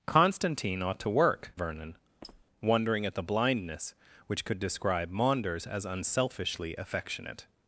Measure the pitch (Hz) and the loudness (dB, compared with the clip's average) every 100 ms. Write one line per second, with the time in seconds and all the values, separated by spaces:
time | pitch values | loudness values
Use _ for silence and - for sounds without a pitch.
0 | - 156 180 - 180 143 101 92 92 95 | 4 6 6 4 -2 0 -2 0 0 0
1 | 110 113 160 - - - 85 78 78 - | 0 4 4 2 -8 -6 -6 -4 -10 -14
2 | _ _ - - _ _ 110 113 113 107 | _ _ -20 -20 _ _ 4 4 4 0
3 | 104 98 87 107 123 123 87 78 - _ | 0 -4 0 2 4 2 -2 -8 -10 _
4 | - - - 101 - 95 95 - 101 87 | -20 -20 -6 -6 -2 -2 -2 0 0 0
5 | 85 95 127 135 98 82 - 101 95 92 | 0 0 2 2 -2 -4 -4 -6 -4 -4
6 | 90 - 127 - 92 - 82 - 90 90 | -2 0 0 -2 -6 -4 -6 -6 -6 -6
7 | - - - - - _ | -6 -10 -10 -12 -18 _